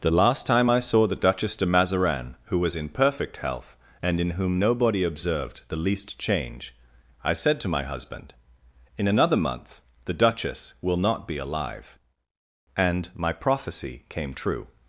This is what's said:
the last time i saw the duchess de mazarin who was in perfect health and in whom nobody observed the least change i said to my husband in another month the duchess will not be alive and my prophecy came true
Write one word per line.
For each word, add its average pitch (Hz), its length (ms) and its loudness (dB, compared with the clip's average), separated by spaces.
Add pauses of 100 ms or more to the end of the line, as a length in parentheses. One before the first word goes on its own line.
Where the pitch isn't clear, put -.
the 82 80 2
last 98 380 4
time 123 240 4
i 123 100 4
saw 113 280 4
the 92 160 -2
duchess 95 340 2
de 95 80 0
mazarin 90 720 2 (100)
who 92 120 -2
was 87 160 2
in 76 140 -4
perfect 131 500 0
health 64 380 -6 (260)
and 87 160 0
in 87 140 0
whom 92 260 0
nobody 110 460 2
observed 80 640 -2
the - 80 -6
least 92 420 -2
change 65 560 -4 (480)
i 82 120 0
said 147 260 0
to - 80 -4
my 76 160 0
husband 64 500 -10 (640)
in 101 120 0
another 143 260 4
month 69 460 -4 (240)
the 90 80 -4
duchess 82 680 0
will 90 140 2
not 92 320 0
be 78 100 -6
alive 67 600 -8 (800)
and 90 360 2
my 82 200 -2
prophecy 71 760 -2
came 71 260 -6
true 64 360 -4 (200)